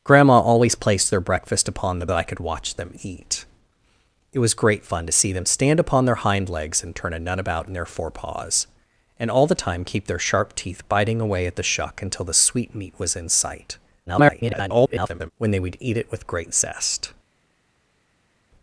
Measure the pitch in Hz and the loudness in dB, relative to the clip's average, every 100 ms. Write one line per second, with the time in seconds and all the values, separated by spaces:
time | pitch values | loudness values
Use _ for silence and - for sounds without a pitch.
0 | - 143 143 120 95 117 120 - 113 98 | 8 8 10 8 6 6 4 2 2 2
1 | - 98 90 90 - 98 - - 95 90 | 2 0 0 -2 -2 -2 -2 -2 -4 -2
2 | 87 87 82 - 85 80 - - - - | -2 -2 -2 -8 -8 -6 -8 -10 -12 -12
3 | 101 87 - - - _ _ _ _ _ | -14 -14 -8 -8 -8 _ _ _ _ _
4 | _ _ _ 139 113 - 113 104 - 85 | _ _ _ 0 0 4 2 2 -2 -6
5 | 85 - 101 92 - - 135 160 170 135 | -2 0 0 -2 -2 2 4 4 2 2
6 | 127 117 107 98 90 82 78 - 87 - | 2 2 0 0 -2 -6 -4 -6 -6 -8
7 | 90 82 85 90 92 82 80 92 82 - | -6 -6 -4 -4 -2 -4 -6 -8 -8 -6
8 | 80 - 76 - - - - _ _ _ | -8 -8 -10 -10 -4 -4 -4 _ _ _
9 | _ _ 117 123 151 175 - 87 92 104 | _ _ 0 2 4 2 -2 -4 -4 -6
10 | - 90 - 98 104 - 92 90 - 101 | -4 -4 0 0 0 -6 -10 -12 -2 0
11 | 107 113 110 92 90 - 92 - 78 - | 2 0 0 0 -2 -4 -4 -4 -4 -8
12 | 95 - 85 - - 127 113 110 92 - | -8 -6 -2 2 2 0 -6 -10 -12 -8
13 | 90 92 82 - - - - - _ _ | -6 -6 -2 -2 -2 -8 -16 -18 _ _
14 | - - 147 - 117 107 98 113 135 107 | -4 4 4 4 -6 -4 0 2 2 0
15 | 92 87 - _ 113 98 90 87 - 110 | -4 -6 -10 _ 0 0 -2 -4 -4 -4
16 | - 113 - 87 82 - - - - - | -4 -8 -6 -6 -2 -2 -2 -4 -6 -4
17 | - - _ _ _ _ _ _ _ _ | -8 -14 _ _ _ _ _ _ _ _
18 | _ _ _ _ _ _ | _ _ _ _ _ _